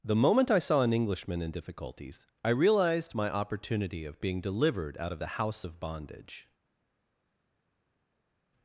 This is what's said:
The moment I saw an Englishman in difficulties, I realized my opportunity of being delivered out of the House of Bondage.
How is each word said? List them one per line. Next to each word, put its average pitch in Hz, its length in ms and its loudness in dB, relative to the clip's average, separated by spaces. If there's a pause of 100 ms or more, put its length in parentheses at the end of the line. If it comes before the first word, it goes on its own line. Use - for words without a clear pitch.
The 107 120 2
moment 190 340 6
I 220 80 4
saw 156 240 2
an 117 120 4
Englishman 101 500 0
in 82 80 -4
difficulties, - 720 -10 (180)
I 113 60 0
realized 170 640 2
my 104 160 0
opportunity 101 760 -2
of 73 160 -10
being 92 180 0
delivered 98 560 0
out 87 160 -4
of 80 80 -8
the 80 240 -6
House 92 240 -4
of 85 160 -10
Bondage. 78 720 -10 (2250)